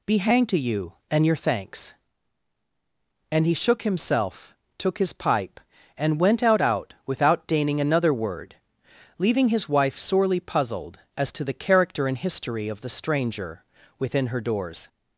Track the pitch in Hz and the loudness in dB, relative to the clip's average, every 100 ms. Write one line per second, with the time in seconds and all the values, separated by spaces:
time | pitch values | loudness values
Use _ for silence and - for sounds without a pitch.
0 | - 214 196 247 240 170 123 104 87 _ | 2 0 4 2 2 0 0 -2 -4 _
1 | _ 151 156 160 - 113 95 - - - | _ 2 2 2 0 -2 -6 -18 -20 -20
2 | _ _ _ _ _ _ _ _ _ _ | _ _ _ _ _ _ _ _ _ _
3 | _ _ _ 156 160 165 - 240 220 185 | _ _ _ 0 2 0 0 0 0 -4
4 | - 127 98 - - _ _ - 190 - | 0 0 0 -6 -20 _ _ -6 -6 -2
5 | 190 - 156 113 92 - _ _ _ - | -4 -2 0 0 -2 -14 _ _ _ -4
6 | 151 151 185 226 233 220 135 104 80 - | -2 2 2 4 2 4 2 0 -4 -14
7 | - 135 147 165 - 156 147 147 147 165 | -8 2 2 2 0 0 0 0 2 2
8 | 165 123 110 82 90 - _ _ _ - | 2 0 -2 -6 -12 -20 _ _ _ -20
9 | - - 196 247 254 220 - 143 139 - | -20 -2 0 2 2 0 0 2 2 -2
10 | - 190 190 180 - 165 120 101 76 - | 0 2 2 -2 0 -2 -2 -6 -8 -16
11 | _ - 139 - 139 - - 185 180 - | _ -6 -6 -4 -6 -6 2 2 2 -2
12 | 135 131 185 - - 113 107 101 123 - | -2 -2 -4 -6 -6 -4 -6 -6 -10 -8
13 | - 147 120 107 87 82 _ _ _ _ | -2 -2 -2 -4 -10 -12 _ _ _ _
14 | 127 143 127 123 113 107 90 82 - _ | -2 0 0 -2 -2 -4 -4 -10 -18 _
15 | _ | _